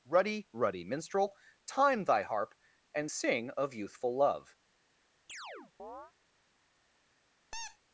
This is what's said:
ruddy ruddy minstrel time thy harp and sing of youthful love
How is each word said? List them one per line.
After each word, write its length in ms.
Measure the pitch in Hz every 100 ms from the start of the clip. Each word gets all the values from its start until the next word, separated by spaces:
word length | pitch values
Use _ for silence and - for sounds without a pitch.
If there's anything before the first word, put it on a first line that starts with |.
ruddy 460 | 120 170 202 214 -
ruddy 320 | 113 110 92
minstrel 520 | 87 143 160 196 202 - - _ -
time 380 | - 277 247
thy 180 | - 113
harp 320 | 95 110 107 - _ _ _
and 180 | 151 151
sing 400 | - 320 135 120
of 220 | - 139
youthful 420 | 120 98 - 123 123
love 420 | 139 80 71 _ _ _ _ _ _ _ - 906 831 - 240 _ 214 262 311 _ _ _ _ _ _ _ _ _ _ _ _ _ _ 906 880 - _